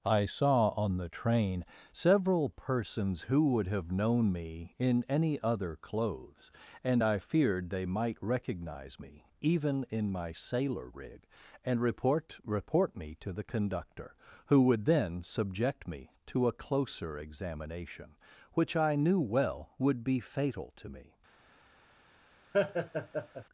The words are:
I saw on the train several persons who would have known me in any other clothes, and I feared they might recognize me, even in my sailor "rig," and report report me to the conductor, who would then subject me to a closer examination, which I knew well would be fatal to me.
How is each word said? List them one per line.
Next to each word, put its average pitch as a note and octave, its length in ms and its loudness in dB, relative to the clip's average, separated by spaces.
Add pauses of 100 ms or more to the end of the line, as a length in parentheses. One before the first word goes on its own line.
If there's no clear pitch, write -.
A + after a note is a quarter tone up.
I G#2 220 4
saw B2+ 440 4
on G2+ 280 0
the F2+ 120 -4
train G2+ 580 0 (260)
several F3+ 600 2
persons G2+ 720 -2
who D3 260 2
would A2 180 2
have F#2 240 -2
known A2 400 2
me E2 480 -6
in B2 300 2
any D3+ 320 0
other G2 340 -2
clothes, - 800 -6 (320)
and B2 180 2
I G#2+ 180 2
feared F#2 520 0
they F#2 160 -2
might A2 360 -2
recognize E2+ 760 -6
me, - 240 -18 (160)
even C#3+ 480 0
in G#2+ 240 -2
my E2+ 200 -4
sailor A#2 600 -4
"rig," C#2 340 -14 (380)
and A#2+ 160 0
report B2+ 640 0
report B2+ 500 0
me D#2 260 -8
to G2 120 -6
the G2 120 -6
conductor, - 720 -4 (320)
who C3+ 160 8
would A2+ 200 4
then G2 380 2
subject G#2 680 -4
me C#2 220 -10 (160)
to B2 200 0
a - 60 2
closer F#2 640 -4
examination, D#2 1000 -8 (360)
which E3 240 0
I D#3 200 2
knew E3+ 240 4
well G#2+ 580 0
would B2+ 260 2
be C3 160 2
fatal C3 560 -6
to - 140 -14
me. - 260 -18 (2500)